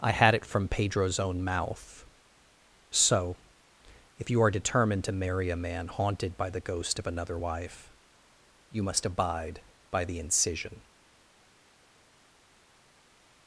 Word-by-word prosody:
I 115 - +4
had 115 -1 +8
it 115 - +1
from 100 -2 -1
Pedro's 100 -3 0
own 90 -1 -2
mouth; 90 -2 -5 0.8
so, 90 0 +5 0.8
if - - -7
you 120 -1 +4
are 110 - +7
determined 105 0 +2
to - - -2
marry 95 -1 -2
a - - -2
man 85 0 -6
haunted 95 -2 -3
by 95 - -3
the 90 - -6
ghost 85 -1 -2
of - - -7
another 85 0 -5
wife, 85 0 -8 0.8
you 110 - -3
must 95 -3 +1
abide 85 -3 -3 0.3
by 95 -2 0
the 85 -1 -7
incision. 75 -2 +1
90 Hz, 130 wpm, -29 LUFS, 85-100 Hz, 0.8 s, had